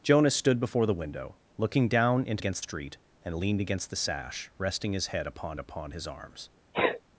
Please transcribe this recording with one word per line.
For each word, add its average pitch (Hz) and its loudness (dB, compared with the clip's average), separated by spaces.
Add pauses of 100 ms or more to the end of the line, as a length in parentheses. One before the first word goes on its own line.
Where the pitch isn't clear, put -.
Jonas 143 6
stood 127 4
before 117 2
the 104 2
window, 71 -8 (240)
looking 117 4
down 120 4
into 107 -2
against 98 -2
street; 71 -8 (260)
and 82 -4
leaned 101 2
against 98 -4
the 95 -8
sash, 67 -6
resting 95 -2
his 95 -4
head 80 -4
upon 80 -8
upon 76 -10
his 82 -10
arms. - -14 (680)